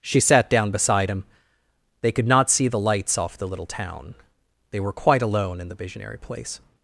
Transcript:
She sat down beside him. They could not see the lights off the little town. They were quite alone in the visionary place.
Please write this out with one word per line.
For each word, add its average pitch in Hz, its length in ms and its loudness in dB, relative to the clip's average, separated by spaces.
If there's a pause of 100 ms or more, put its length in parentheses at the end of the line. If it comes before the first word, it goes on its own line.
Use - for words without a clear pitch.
She - 180 2
sat 127 300 6
down 107 220 2
beside 98 380 2
him. 95 180 -4 (760)
They 117 100 2
could 117 160 0
not 131 220 4
see 131 180 2
the 117 120 0
lights 104 380 0
off 87 200 -6
the 95 100 -6
little 92 180 -8
town. 85 500 -10 (560)
They 104 80 -4
were 98 140 -4
quite 135 280 2
alone 101 380 -2
in 90 80 -10
the 90 80 -10
visionary 104 420 -12
place. - 440 -12 (220)